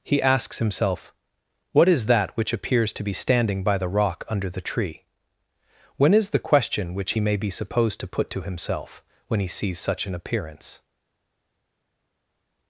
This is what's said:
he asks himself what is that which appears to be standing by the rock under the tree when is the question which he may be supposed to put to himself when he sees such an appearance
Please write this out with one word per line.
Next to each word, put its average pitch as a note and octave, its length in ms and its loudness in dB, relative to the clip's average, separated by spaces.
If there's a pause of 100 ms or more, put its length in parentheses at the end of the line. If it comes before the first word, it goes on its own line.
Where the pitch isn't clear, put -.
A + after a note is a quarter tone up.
he - 180 0
asks C3 380 0
himself G#2 540 0 (580)
what D#3+ 160 6
is C3+ 200 2
that A2 280 2
which - 180 -2
appears A2+ 400 0
to - 100 -8
be G2+ 100 -2
standing G#2 500 0
by G2+ 140 2
the F#2 100 -2
rock G2 420 0
under G2 200 -2
the F2 120 -8
tree - 440 -6 (920)
when D3+ 160 4
is G#3+ 180 2
the C#3 80 2
question G2+ 540 0
which F#2+ 200 -4
he A2 100 0
may G#2 160 0
be G2+ 140 -2
supposed A2 500 0
to - 60 -8
put - 240 -4
to F#2+ 120 -6
himself F2 600 -4 (260)
when G#2+ 120 0
he F#2+ 80 -2
sees F#2 320 0
such - 260 -2
an F#2+ 80 -6
appearance E2+ 680 -6 (1900)